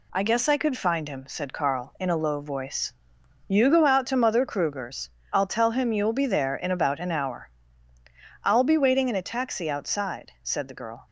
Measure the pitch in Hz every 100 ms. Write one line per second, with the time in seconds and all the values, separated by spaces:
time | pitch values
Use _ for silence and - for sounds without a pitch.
0 | _ 185 202 240 - 294 311 254 180 165
1 | 151 135 131 - 143 - 147 131 127 _
2 | 185 165 156 147 147 135 131 - - _
3 | _ _ _ _ - 196 254 330 302 269
4 | 254 262 226 226 262 208 160 143 123 -
5 | - _ _ 196 196 220 226 233 247 214
6 | 208 226 277 175 135 139 180 180 143 139
7 | 180 160 139 120 - _ _ _ _ -
8 | - - - - - 226 262 311 262 262
9 | 262 202 180 233 254 - 160 143 - 202
10 | 196 127 - _ - 160 127 120 117 117
11 | -